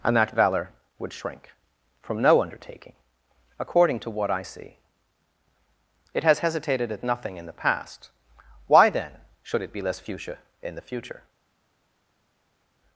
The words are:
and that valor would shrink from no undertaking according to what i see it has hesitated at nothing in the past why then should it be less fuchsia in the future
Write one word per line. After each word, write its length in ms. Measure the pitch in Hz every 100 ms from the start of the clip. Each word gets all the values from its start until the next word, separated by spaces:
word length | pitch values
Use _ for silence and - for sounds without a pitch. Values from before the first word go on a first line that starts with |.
and 140 | 135 120
that 140 | 110
valor 400 | 113 101 92 92 _ _ _
would 160 | 95
shrink 400 | - - 69 - _ _ _ _ _
from 220 | - 107
no 180 | 131 156
undertaking 520 | 87 - - - - _ _ _ _ _ _ -
according 400 | 127 170 175 117
to 100 | 120
what 220 | 107 101
i 100 | 92
see 380 | 95 - - _ _ _ _ _ _ _ _ _ _ _ _ _ _
it 100 | -
has 140 | 160 151
hesitated 520 | 170 160 - 131 117
at 140 | 104
nothing 320 | 123 120 101 90
in 80 |
the 160 | 85 -
past 480 | 143 - - - - _ _ - - - -
why 220 | 156 214
then 320 | 139 76 - - _
should 200 | - 113
it 120 | 90
be 80 | 104
less 180 | 95 90
fuchsia 380 | - 92 - 78 _ _
in 120 | -
the 140 | 82 -
future 360 | 123 - - _ _ _ _ _ _ _ _ _ _ _ _ _ _ _ _ _